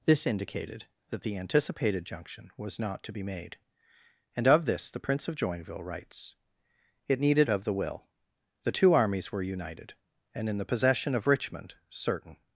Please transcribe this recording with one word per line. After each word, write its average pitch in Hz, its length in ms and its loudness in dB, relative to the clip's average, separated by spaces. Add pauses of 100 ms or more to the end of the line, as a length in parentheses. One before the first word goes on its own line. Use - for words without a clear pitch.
This 156 200 6
indicated 98 600 -4 (240)
that 110 120 -4
the 104 160 -4
anticipated 95 680 0
junction 95 520 -12
was 104 220 -8
not 104 240 -6
to - 80 -10
be 101 120 -8
made, 90 340 -8 (760)
and 120 120 2
of 156 180 6
this 104 240 -2
the - 100 -8
Prince - 280 -2
of 160 80 -6
Joinville 87 480 -4
writes: - 520 -10 (720)
"It 127 120 2
needed 143 300 4
of 101 160 0
the 104 100 0
will: 78 340 -4 (560)
the 120 80 0
two 185 220 6
armies 101 380 2
were 98 100 -4
united, 92 520 -6 (400)
and 110 160 -2
in 104 80 -2
the 98 80 -2
possession 131 480 2
of 117 140 0
Richmond - 480 0 (140)
certain! 85 480 -4 (180)